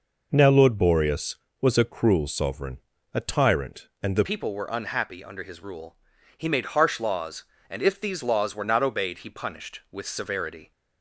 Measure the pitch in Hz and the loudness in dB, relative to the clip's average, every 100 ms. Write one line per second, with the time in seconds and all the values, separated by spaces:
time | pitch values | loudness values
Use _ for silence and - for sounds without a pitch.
0 | _ _ _ 139 139 139 135 107 90 82 | _ _ _ 6 8 8 6 6 4 4
1 | 76 73 - - _ _ 135 120 117 - | 2 0 -6 -14 _ _ 2 2 0 2
2 | 117 90 73 - 73 69 69 65 _ _ | 2 4 0 -4 -4 -4 -10 -12 _ _
3 | _ 131 - - 131 80 67 - - _ | _ -6 -4 2 2 2 -2 -12 -20 _
4 | 101 98 101 208 117 101 98 120 104 127 | -2 0 0 -2 -6 -6 -6 -6 -4 -4
5 | 110 90 90 98 92 85 98 85 82 _ | -4 -10 -14 -14 -14 -14 -12 -12 -14 _
6 | _ _ _ _ 160 139 110 147 156 - | _ _ _ _ -4 -4 -2 2 2 2
7 | 113 90 80 - _ _ _ 98 165 190 | -4 -4 -6 -12 _ _ _ 0 0 0
8 | 208 180 123 110 104 101 104 117 135 104 | -8 -4 0 0 0 -4 0 0 0 -2
9 | 92 87 110 - 113 - - - _ 98 | -6 -6 -16 -10 -12 -10 -16 -18 _ -12
10 | 95 - 101 98 80 82 78 _ _ _ | -10 -8 -6 -6 -6 -10 -20 _ _ _